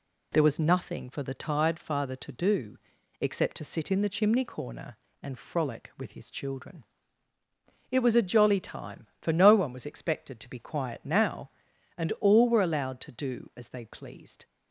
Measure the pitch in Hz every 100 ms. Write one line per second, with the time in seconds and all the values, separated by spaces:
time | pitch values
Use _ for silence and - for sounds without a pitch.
0 | _ _ _ 156 151 147 156 180 - 156
1 | 127 - 127 - - 147 160 160 - 143
2 | 135 131 - 127 180 196 107 - _ _
3 | _ _ 135 - 151 - 151 - - 190
4 | 202 - 208 233 254 - 123 117 117 117
5 | _ _ 139 127 - 170 147 113 - -
6 | 131 127 - - 139 135 - 160 - _
7 | _ _ _ _ _ _ _ _ _ 254
8 | 240 226 185 226 208 196 - 127 107 101
9 | 113 _ - 160 196 220 143 123 147 -
10 | - 151 - 120 - 123 - 151 127 117
11 | 139 175 202 - 131 _ _ _ _ -
12 | 160 - 202 214 240 226 180 156 131 123
13 | - 123 139 127 - - 117 127 113 -
14 | 120 - - - - _ _